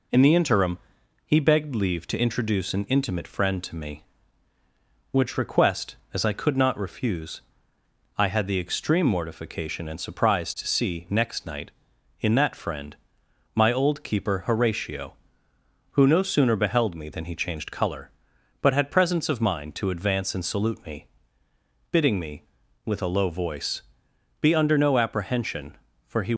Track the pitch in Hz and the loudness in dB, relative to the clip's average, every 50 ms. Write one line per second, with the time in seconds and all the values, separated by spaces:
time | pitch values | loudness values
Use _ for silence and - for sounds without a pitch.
0 | _ _ - 127 135 143 165 175 170 - 120 98 95 87 90 - _ _ _ _ | _ _ 4 6 8 8 6 6 4 4 4 4 4 2 0 -6 _ _ _ _
1 | _ _ _ _ _ _ 147 156 139 156 151 156 151 151 131 107 98 92 90 82 | _ _ _ _ _ _ 2 4 4 4 2 2 2 -2 -2 0 0 0 0 -2
2 | - - - - 120 123 - - 113 107 107 95 90 - - 98 101 - 131 139 | -4 -4 -2 0 0 0 0 -2 -2 0 0 0 -2 -2 -2 -4 -2 2 0 0
3 | 135 - 90 87 - - - - 101 95 95 92 - - - 80 78 76 73 73 | 0 0 -4 -4 -6 -8 -2 0 0 0 0 -2 -6 -8 -8 -8 -8 -8 -10 -12
4 | _ _ _ _ _ _ _ _ _ _ _ _ _ _ _ _ _ _ _ _ | _ _ _ _ _ _ _ _ _ _ _ _ _ _ _ _ _ _ _ _
5 | _ _ - 135 127 - - - 120 - - - 156 104 92 - - - - - | _ _ 2 2 2 2 0 -4 -4 0 2 4 4 4 2 -2 -10 -12 -16 -20
6 | _ _ - 95 - 110 101 - - 147 135 131 131 131 - 101 101 90 - - | _ _ -4 -2 0 0 -2 0 -2 -2 2 2 2 2 2 -2 -6 -6 -6 -4
7 | - 117 95 82 80 80 - - _ _ _ _ _ _ _ _ _ _ _ _ | -4 -2 -2 -4 -6 -10 -12 -14 _ _ _ _ _ _ _ _ _ _ _ _
8 | _ _ _ - 104 95 92 107 101 95 98 92 85 - - - - - 156 180 | _ _ _ 0 0 2 2 -2 0 0 -2 -2 -2 -4 -8 -6 0 0 2 4
9 | 180 131 98 87 82 80 78 - 82 - - - 80 78 - - 82 78 80 80 | 4 2 2 0 -2 -4 -8 -10 -14 -10 -8 -8 -6 -6 -8 -8 -8 -8 -8 -8
10 | - - 87 - - 110 101 90 85 - - - - - - - 127 98 87 82 | -10 -12 -2 0 2 2 2 2 -2 -6 -10 -8 -6 -4 -4 -2 -2 -2 -4 -6
11 | 82 - 101 110 117 - - - - - 76 73 76 - _ _ _ _ _ _ | -4 -2 0 0 0 -2 -6 -12 -10 -8 -10 -10 -10 -12 _ _ _ _ _ _
12 | _ _ _ _ - 107 110 131 147 131 - - - 87 78 73 71 73 - _ | _ _ _ _ -2 0 2 2 0 0 -2 -8 -8 -8 -6 -6 -10 -14 -16 _
13 | _ _ _ _ _ _ _ _ _ _ _ 110 110 113 123 127 135 147 147 - | _ _ _ _ _ _ _ _ _ _ _ 2 2 4 4 2 0 0 0 -2
14 | _ - 113 98 - - 98 92 - - 117 110 120 113 101 - - - 73 69 | _ -2 -2 -2 0 -2 -2 -2 0 -2 0 2 2 0 0 -2 -8 -8 -8 -10
15 | 69 67 - _ _ _ _ _ _ _ _ _ _ _ _ _ _ _ _ - | -10 -12 -14 _ _ _ _ _ _ _ _ _ _ _ _ _ _ _ _ 4
16 | 139 135 151 185 190 - - 151 135 120 113 95 104 95 101 123 117 104 85 80 | 4 6 4 2 2 0 2 2 4 4 4 2 0 0 2 0 0 0 -2 -6
17 | 76 76 73 82 82 82 85 - - 90 82 78 - - - - 110 92 76 67 | -10 -8 -8 -8 -6 -6 -6 -6 -6 -6 -6 -8 -8 -12 -2 -2 -2 -2 -2 -6
18 | 67 - _ _ _ _ _ _ _ _ _ _ - 143 127 139 139 - - 185 | -12 -16 _ _ _ _ _ _ _ _ _ _ 0 2 2 2 -2 2 2 2
19 | 185 165 180 165 - - 139 104 113 101 87 76 73 78 - - - 95 92 85 | 2 4 0 -2 -2 -2 0 2 2 0 0 0 -6 -10 -6 -2 -2 -2 -2 0
20 | 90 101 95 95 95 - - 95 87 - - 101 104 113 113 - - 80 76 71 | 0 0 0 0 -2 -4 -4 -4 -4 -4 -2 -2 -2 -2 -2 -4 -10 -12 -12 -12
21 | - _ _ _ _ _ _ _ _ _ _ _ _ _ _ _ _ _ - 170 | -14 _ _ _ _ _ _ _ _ _ _ _ _ _ _ _ _ _ 0 2
22 | 151 131 104 92 82 76 76 76 _ _ _ _ _ _ _ _ _ 110 104 - | 2 2 2 0 -2 -6 -8 -12 _ _ _ _ _ _ _ _ _ -4 -4 -2
23 | 95 90 90 98 98 90 82 90 87 82 73 71 - - - - - _ _ _ | -2 0 0 0 0 0 0 -2 -4 -4 -4 -6 -6 -8 -8 -10 -12 _ _ _
24 | _ _ _ _ _ _ _ _ - 151 165 160 151 147 156 143 147 147 135 123 | _ _ _ _ _ _ _ _ 0 2 2 2 2 2 2 2 2 2 2 2
25 | 117 113 - 110 98 - 127 120 113 - - 76 71 71 - - _ _ _ _ | 0 0 -2 -4 -2 -2 -2 -2 -2 -4 -8 -8 -10 -10 -16 -18 _ _ _ _
26 | _ _ - 113 92 101 120 | _ _ -4 -4 -2 0 -2